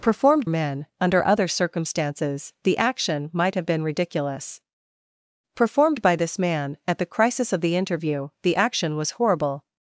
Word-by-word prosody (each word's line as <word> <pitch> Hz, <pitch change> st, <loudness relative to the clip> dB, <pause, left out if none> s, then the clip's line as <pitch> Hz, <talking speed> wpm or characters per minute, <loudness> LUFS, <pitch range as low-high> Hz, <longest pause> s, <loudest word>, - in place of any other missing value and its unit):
Performed 270 Hz, +6 st, +4 dB
men, 150 Hz, -3 st, -2 dB
under 180 Hz, 0 st, +3 dB
other 200 Hz, -1 st, +3 dB
circumstances, 160 Hz, -4 st, -2 dB
the 190 Hz, -, +2 dB
action 185 Hz, -, 0 dB
might 175 Hz, +2 st, +1 dB
have 185 Hz, -4 st, -4 dB
been 165 Hz, -2 st, -1 dB
ridiculous. 155 Hz, -3 st, -4 dB, 1.0 s
Performed 280 Hz, +4 st, +3 dB
by 180 Hz, -4 st, +5 dB
this 170 Hz, +2 st, -3 dB
man, 155 Hz, -5 st, -1 dB
at 175 Hz, -, -1 dB
the 180 Hz, -, 0 dB
crisis 235 Hz, +6 st, +1 dB
of 185 Hz, -3 st, 0 dB
the 170 Hz, 0 st, +1 dB
interview, 155 Hz, -6 st, -2 dB
the 175 Hz, -2 st, +2 dB
action 190 Hz, -6 st, +1 dB
was 155 Hz, 0 st, -2 dB
horrible. 150 Hz, -11 st, 0 dB
175 Hz, 155 wpm, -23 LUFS, 155-200 Hz, 1.0 s, by